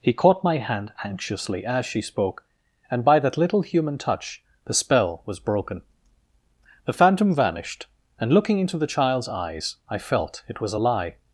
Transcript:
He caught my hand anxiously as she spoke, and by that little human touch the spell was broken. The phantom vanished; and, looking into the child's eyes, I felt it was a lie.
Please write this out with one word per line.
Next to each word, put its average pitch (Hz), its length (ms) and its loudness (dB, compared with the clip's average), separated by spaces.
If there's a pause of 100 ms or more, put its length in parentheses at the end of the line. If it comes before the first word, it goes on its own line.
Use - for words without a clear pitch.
He 123 120 2
caught 185 300 4
my 170 140 2
hand 107 340 -4 (120)
anxiously 98 600 -6
as 123 200 -2
she - 160 -4
spoke, - 420 -4 (460)
and 120 160 -2
by 147 140 6
that 135 180 0
little 180 240 2
human 156 380 -2
touch - 440 -6 (220)
the - 80 -6
spell 95 520 2
was 98 140 -8
broken. 101 440 -4 (1000)
The - 80 -4
phantom 190 420 4
vanished; 101 500 -2 (340)
and, 113 140 2
looking 208 240 4
into 185 200 -2
the 151 100 -2
child's 131 420 0
eyes, 85 480 -8 (100)
I 104 120 -6
felt - 480 -4
it - 120 -12
was 104 140 -4
a 107 60 -2
lie. 107 380 0 (180)